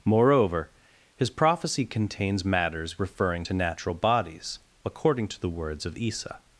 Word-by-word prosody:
Moreover 105 - +5 0.4
his 130 - +1
prophecy 160 -3 +2
contains 100 -3 -2
matters 85 -3 0
referring 95 -3 -1
to 85 +2 -5
natural 90 -1 -1
bodies, 110 -4 0 0.2
according 120 -10 0
to - - -9
the 90 - -2
words 80 -3 -6
of 85 - -7
Isa. 115 -1 -5
95 Hz, 135 wpm, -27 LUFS, 85-115 Hz, 0.4 s, Moreover